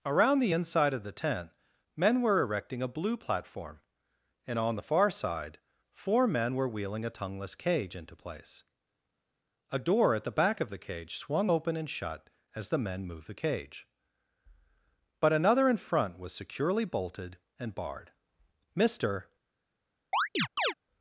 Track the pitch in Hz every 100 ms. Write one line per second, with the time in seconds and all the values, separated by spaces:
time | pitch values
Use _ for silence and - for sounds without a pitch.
0 | 143 147 233 285 233 165 175 165 147 131
1 | 101 - 156 104 82 _ _ _ _ -
2 | 185 247 240 196 120 104 - 123 127 135
3 | 196 233 - 92 - 104 80 76 _ _
4 | _ _ _ _ - 113 113 107 - 160
5 | 202 - 95 82 76 - _ _ _ -
6 | - 226 254 131 117 127 131 107 98 107
7 | 113 - 95 98 98 - 175 170 95 90
8 | 80 - 90 76 - - _ _ _ _
9 | _ _ _ _ _ _ _ 135 117 220
10 | 190 110 - 113 185 220 117 98 - 87
11 | 80 - - 151 208 165 165 160 156 -
12 | 85 80 _ _ _ 110 - 151 104 92
13 | 92 82 80 104 160 113 69 - - _
14 | _ _ _ _ - - _ _ _ _
15 | _ _ 156 156 175 247 269 226 - 160
16 | 101 90 90 - 101 - 151 208 202 110
17 | 92 - 90 90 _ _ 120 98 82 69
18 | - _ _ _ _ _ _ 170 220 -
19 | 107 98 - _ _ _ _ _ _ _
20 | _ - - 330 190 - 587 - _ _